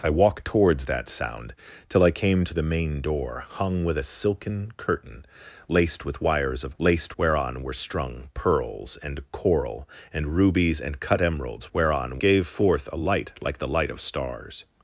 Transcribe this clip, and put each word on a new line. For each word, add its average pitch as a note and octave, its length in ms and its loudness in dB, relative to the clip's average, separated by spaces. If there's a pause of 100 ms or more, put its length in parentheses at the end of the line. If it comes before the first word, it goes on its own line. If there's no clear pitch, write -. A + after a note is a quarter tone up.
I E2 60 2
walked F#2 360 4
towards E2+ 400 4
that B1+ 240 -4
sound A1+ 440 -6 (340)
till F#2 160 6
I F2 80 8
came F#2 340 2
to - 80 -8
the E2 100 -2
main D#2+ 380 -2
door C2+ 460 -4
hung F#2 360 -2
with E2 140 0
a C#2+ 60 -2
silken G#2 720 -2
curtain, - 480 -6 (420)
laced E2+ 380 2
with D2 160 -6
wires C#2+ 420 0
of C2+ 140 -10
laced E2+ 380 2
whereon C#2 460 0
were C2 100 -6
strung B1+ 600 -4
pearls A#1 680 0
and C#2+ 180 -6 (100)
coral C2+ 580 0 (240)
and D#2 220 -2
rubies F2 460 4
and C#2+ 200 -6
cut F#2+ 200 2
emeralds C2+ 520 -2
whereon C#2+ 460 0
gave G2 280 4
forth F2+ 460 2
a D2+ 40 -6
light E2 360 -2 (100)
like C#2+ 160 -4
the C2+ 100 -4
light D2 220 0
of D2 100 -10
stars. - 640 -6 (180)